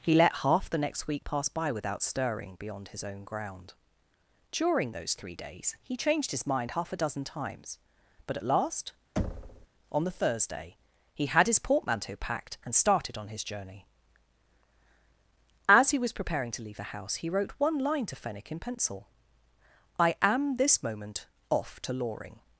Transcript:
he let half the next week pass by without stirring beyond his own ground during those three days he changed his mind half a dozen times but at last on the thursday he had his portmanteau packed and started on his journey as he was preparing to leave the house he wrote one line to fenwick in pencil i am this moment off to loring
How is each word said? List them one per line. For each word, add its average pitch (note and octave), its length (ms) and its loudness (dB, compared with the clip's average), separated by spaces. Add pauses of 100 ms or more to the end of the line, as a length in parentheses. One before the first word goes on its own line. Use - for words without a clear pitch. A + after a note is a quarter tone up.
he D#3+ 140 6
let D#3+ 220 8
half D#3+ 320 2
the D#3+ 100 0
next - 280 -4
week D3 200 -4
pass C#3+ 240 -2
by D#3+ 220 -2
without G2+ 320 -4
stirring G#2+ 580 -4
beyond G2+ 280 -8
his - 140 -10
own G2 220 -8
ground G2 500 -10 (800)
during C#4+ 400 2
those - 220 -6
three F2+ 200 -10
days F2+ 500 -8
he B3+ 120 -6
changed D4+ 340 0
his - 160 -4
mind B2+ 260 0
half F3 200 -4
a F#3 40 -4
dozen D3 280 -2
times - 540 -8 (480)
but - 100 -2
at F#2 100 -4
last F#3 460 0 (1000)
on D3+ 140 0
the F3+ 60 -2
thursday A2+ 640 -2 (380)
he C#3+ 120 0
had E3 200 6
his A3+ 120 2
portmanteau A#2 580 2
packed - 480 -6
and C#3 100 -6
started - 420 4
on G#2 120 -8
his G#2+ 140 -8
journey G2 440 -8 (1800)
as A3 240 10
he C#4 80 2
was A#3+ 140 0
preparing C3 400 0
to A#2+ 100 -8
leave G#2+ 160 -8
the - 180 -8
house G2 220 -6
he E3 140 -4
wrote G3 280 0
one D4+ 200 2
line C#4 300 0
to - 80 -10
fenwick G#2 340 -8
in D#3 80 -4
pencil - 500 -4 (920)
i E3+ 200 6
am C4 360 2
this C#4 260 4
moment G#2+ 460 -6 (200)
off - 340 0
to B2+ 120 -4
loring A#2 460 -6 (200)